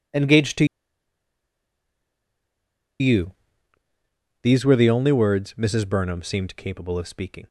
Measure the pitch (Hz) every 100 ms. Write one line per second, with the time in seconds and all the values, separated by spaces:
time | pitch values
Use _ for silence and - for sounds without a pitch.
0 | _ 147 139 151 139 - 151 _ _ _
1 | _ _ _ _ _ _ _ _ _ _
2 | _ _ _ _ _ _ _ _ _ _
3 | 131 110 87 _ _ _ _ _ _ _
4 | _ _ _ _ 120 127 135 127 117 117
5 | 139 135 107 98 98 - 110 113 101 98
6 | 90 90 - 101 92 - 98 92 87 87
7 | 85 - 92 - -